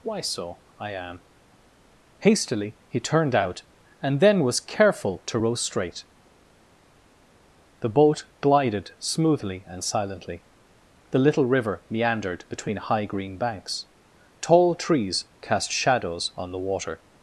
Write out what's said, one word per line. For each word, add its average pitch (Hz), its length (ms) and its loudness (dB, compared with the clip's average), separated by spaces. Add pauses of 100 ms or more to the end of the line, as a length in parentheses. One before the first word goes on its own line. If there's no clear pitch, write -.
"Why 214 180 -6
so - 400 -8 (180)
I 104 140 -8
am." 90 280 -10 (1000)
Hastily 107 540 0 (120)
he - 120 -4
turned 147 360 2
out 95 300 0 (360)
and 139 180 0
then 202 200 6
was 123 200 2
careful 139 680 2
to - 100 -4
row 117 200 2
straight. - 500 -6 (1800)
The 117 100 -2
boat 151 360 4 (120)
glided 135 600 2
smoothly 131 680 0
and 92 160 -12
silently. 98 600 -6 (640)
The 131 100 2
little 143 260 4
river 117 440 0
meandered 110 580 -2
between - 300 -6
high 110 260 -2
green 98 340 -6
banks. 110 500 -8 (520)
Tall 175 360 4
trees 110 500 0 (160)
cast - 280 -2
shadows 95 680 0
on 92 140 -8
the 92 120 -6
water. 90 400 -4 (180)